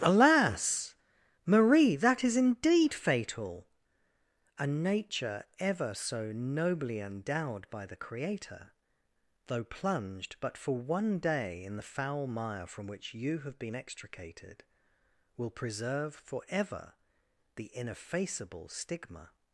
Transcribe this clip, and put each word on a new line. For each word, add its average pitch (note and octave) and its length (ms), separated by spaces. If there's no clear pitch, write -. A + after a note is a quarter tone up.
"Alas! G#3+ 920
Marie, A3+ 500
that A#3 280
is A#3+ 120
indeed C#4+ 560
fatal! A2 760
A C#3+ 80
nature D3 800
ever F3 340
so A2 380
nobly C3+ 680
endowed G2+ 720
by G#2 160
the F#2+ 100
Creator, C3+ 760
though A#2+ 180
plunged G2+ 760
but - 180
for C#3 180
one F3+ 440
day A2+ 440
in G2+ 140
the G2+ 60
foul C#3+ 440
mire A2 400
from G#2 200
which G2+ 280
you C#3+ 260
have C3+ 180
been A2+ 180
extricated, - 880
will A#2+ 140
preserve B2+ 680
for - 320
ever F#3 460
the A2+ 200
ineffaceable A#2+ 920
stigma." E2+ 640